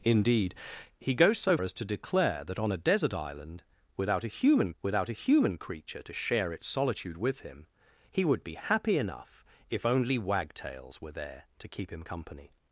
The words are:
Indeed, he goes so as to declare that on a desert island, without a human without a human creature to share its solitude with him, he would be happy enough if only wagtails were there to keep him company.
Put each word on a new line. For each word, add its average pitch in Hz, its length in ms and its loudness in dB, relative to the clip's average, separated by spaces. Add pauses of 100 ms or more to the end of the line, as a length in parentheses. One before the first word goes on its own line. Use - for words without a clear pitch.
Indeed, 110 520 4 (440)
he 135 140 -2
goes 185 240 6
so 180 240 2
as 92 140 -2
to - 100 -6
declare 101 600 -2
that 95 140 -6
on 110 120 0
a 95 60 0
desert 165 360 2
island, 76 500 -8 (340)
without 95 280 0
a 110 100 -6
human 240 480 4
without 98 280 2
a 113 100 -6
human 240 380 4
creature - 460 -10
to - 100 -12
share 98 400 0
its - 140 -8
solitude 110 500 0
with 123 240 -2
him, 71 260 -14 (440)
he 190 140 2
would 131 180 4
be - 120 -10
happy 214 420 0
enough 85 480 -4 (240)
if 110 160 -2
only 123 340 2
wagtails 76 840 -4
were 78 120 -10
there 71 320 -10 (140)
to - 100 -14
keep 92 240 -8
him 82 100 -10
company. 82 520 -12 (200)